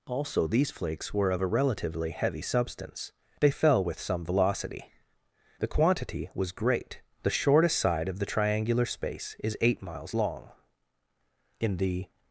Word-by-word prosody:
Also 130 - -1
these 125 - +2
flakes 80 -3 -5
were 100 -2 +2
of 90 0 -1
a 95 - +1
relatively 90 - 0
heavy - - -2
substance 120 0 -3 0.3
"they 145 - +7
fell 140 -6 +4
with 85 -3 -4
some 90 -3 -3
velocity." 95 +3 0 0.7
The - - -1
quantity - - +1
was 95 -2 -2
great - - -1 0.2
the - - +3
shortest 155 +4 +5
side 85 -2 +1
of 95 +1 -5
the 100 - 0
triangular 110 +4 +1
space - - -5
is 110 0 -3
eight 120 -2 +3
miles 85 -6 -9
long. - - -2 1.1
In 100 -6 0
the 95 -1 -2
100 Hz, 150 wpm, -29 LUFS, 90-120 Hz, 1.1 s, they